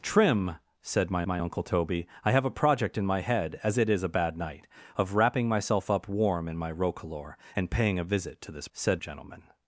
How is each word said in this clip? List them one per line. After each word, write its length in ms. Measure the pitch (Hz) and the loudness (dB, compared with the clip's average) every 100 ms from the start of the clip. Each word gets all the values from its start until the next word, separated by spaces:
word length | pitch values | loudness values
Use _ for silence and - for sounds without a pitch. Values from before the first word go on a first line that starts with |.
Trim! 560 | - 208 202 107 92 85 _ _ | 2 4 6 4 0 -6 _ _
said 300 | - 107 90 | -2 0 2
my 120 | 90 90 | 0 0
my 120 | 90 | -2
uncle 240 | 85 - | -2 -4
Toby, 460 | - 90 82 87 85 - | 0 0 2 -2 -4 -4
I 80 | 107 | 2
have 140 | 127 131 | 2 0
a 40 | |
project 460 | - 151 131 110 - | 2 2 2 0 -2
in 100 | 98 | -2
my 140 | 95 | -2
head, 400 | 98 117 80 78 | 0 0 -2 -2
as 140 | 107 110 | -2 2
it 120 | 110 | 2
is 120 | 101 | 2
a 60 | 90 | 0
bad 300 | 87 85 82 | 0 0 -2
night, 280 | 80 71 - - - - | -8 -10 -18 -20 -8 -2
of 180 | 95 | 0
wrapping 340 | 101 117 131 117 | 4 4 4 0
myself 420 | 110 - 107 - | 0 2 0 2
up 180 | 98 - | -2 0
warm 400 | 101 107 87 82 | 0 2 2 -2
in 80 | 82 | -4
my 160 | 80 | -6
roquelaure, 640 | 80 90 - 82 78 78 - - - | 0 -2 -2 -10 -10 -10 -16 -6 -4
and 160 | 90 | 0
paying 260 | - 110 90 | 2 2 2
a 60 | |
visit 360 | 87 101 82 67 | 0 -2 -2 -12
to 100 | - | -12
this 160 | 76 - | -12 -12
said 300 | - - 90 | -4 0 0
gentleman. 460 | - 69 76 - - _ | -2 -12 -14 -18 -20 _